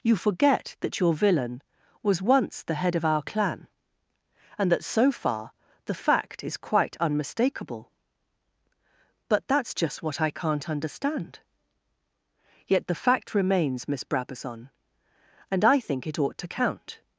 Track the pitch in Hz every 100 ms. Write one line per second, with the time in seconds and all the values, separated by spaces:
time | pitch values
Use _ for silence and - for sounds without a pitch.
0 | 226 214 214 180 285 262 - - - -
1 | 175 156 208 165 120 123 _ _ _ _
2 | 208 180 190 262 214 - - 147 175 170
3 | 156 156 - 214 190 107 - _ _ _
4 | _ _ _ _ _ - 185 170 - 220
5 | 269 - 131 110 110 _ _ _ - 180
6 | - 254 - - 143 - - 208 143 -
7 | 160 147 143 - 262 - - 117 113 _
8 | _ _ _ _ _ _ _ _ _ _
9 | _ _ _ 214 - 277 240 - 151 -
10 | 160 - 156 - 160 147 156 151 151 -
11 | 285 302 165 - _ _ _ _ _ _
12 | _ _ _ _ _ _ _ 190 - 170
13 | - 247 - 208 185 190 151 127 - 143
14 | - 143 123 127 131 117 123 _ _ _
15 | _ _ _ _ _ 185 214 277 - 131
16 | 156 147 139 - 175 - 220 107 - -
17 | _